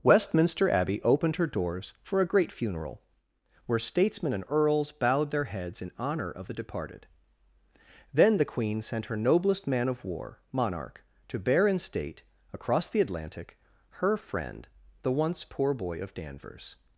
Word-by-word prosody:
Westminster 175 -3 +6
Abbey 95 - +2
opened 160 +2 +4
her 170 - +2
doors 90 - -4
for 195 -1 0
a 190 - +3
great 185 0 +3
funeral, 80 - -6 0.7
where 115 - +2
statesmen 170 - +1
and 95 - -4
earls 150 0 +2
bowed 145 +1 +2
their 145 0 0
heads 90 -9 -7
in 90 -1 -9
honor - - -3
of - - -12
the - - -7
departed. - - -9 1.1
Then 215 -1 +7
the 150 - +4
Queen 110 -4 -3
sent 110 0 -4
her 115 - -4
noblest 185 - +3
man 130 -2 +1
of 125 -3 -5
war, 90 -3 -8
"Monarch," - - -3 0.2
to - - -6
bear 130 - +4
in 190 -2 +2
state, - - -5 0.3
across - - 0
the - - +1
Atlantic, 80 -2 -5 0.4
"her 200 +4 +2
friend," - - -8 0.3
the 130 - +1
once 155 +5 0
poor 140 +1 -1
boy 90 -10 -6
of 100 +1 -9
Danvers. 70 -3 -12
135 Hz, 165 wpm, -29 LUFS, 100-170 Hz, 1.1 s, Then